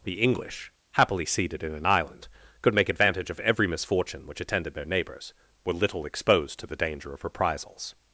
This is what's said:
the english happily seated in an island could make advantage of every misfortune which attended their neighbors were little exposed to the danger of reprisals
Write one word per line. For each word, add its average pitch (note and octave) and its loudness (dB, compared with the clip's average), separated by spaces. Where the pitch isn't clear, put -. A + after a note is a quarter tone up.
the F#2 -6
english - -2
happily F#2+ 4
seated E2 -2
in D#2 -4
an D2+ -8
island F2+ 2
could A#2+ 6
make G#2 4
advantage F#2+ 2
of - -6
every A2+ 4
misfortune E2 -2
which D2 -10
attended E2+ -2
their F2 -6
neighbors - -4
were F2+ 0
little F2 0
exposed D#2+ 2
to - -10
the - -10
danger D2+ -4
of - -14
reprisals - -4